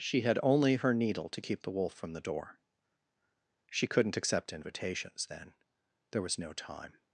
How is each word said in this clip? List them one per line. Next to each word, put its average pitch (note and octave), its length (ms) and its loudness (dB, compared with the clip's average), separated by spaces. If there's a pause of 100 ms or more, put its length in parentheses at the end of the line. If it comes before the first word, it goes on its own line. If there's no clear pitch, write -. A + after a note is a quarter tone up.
She C3 200 2
had A2+ 200 4
only C3+ 360 6
her B2 180 4
needle G#2+ 340 0
to - 120 -8
keep - 240 -4
the G#2+ 60 -4
wolf F#2+ 240 0
from E2 200 -10
the D#2+ 80 -8
door. - 360 -6 (1120)
She - 160 0
couldn't A2 300 2
accept - 380 -2
invitations F2+ 760 -6
then. D#2+ 260 -14 (580)
There A2 100 0
was F2 160 -4
no D#2+ 160 -8
time. D2+ 460 -12 (140)